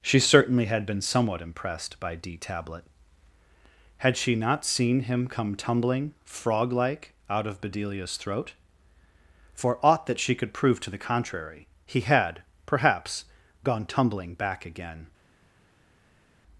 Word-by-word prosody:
She 135 - +6
certainly 125 -3 +7
had 110 -1 -1
been 100 -2 -4
somewhat 105 -3 +1
impressed 85 0 -8
by 85 - -6
D. 85 +1 -12
Tablet. - - -9 1.1
Had 130 -1 +3
she 125 - +2
not 135 +7 0
seen 125 +1 +3
him 125 0 -1
come 115 -5 -4
tumbling, 120 +7 -1
frog 115 +2 -1
like, 125 +5 -1 0.2
out 105 +2 -1
of 100 -2 -8
Bedelia's 100 -3 -5
throat? - - -6 1.0
For 125 -1 0
aught 160 +1 +6
that 125 - -2
she 125 - +2
could 125 - -5
prove 130 -4 +3
to - - -6
the 100 - -9
contrary, 80 -11 -5 0.2
he - - -1
had, - - +3 0.2
perhaps, - - +2 0.4
gone 110 -3 -1
tumbling 105 -10 0
back 85 - -4
again. 80 -1 -13
115 Hz, 135 wpm, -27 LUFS, 100-125 Hz, 1.1 s, certainly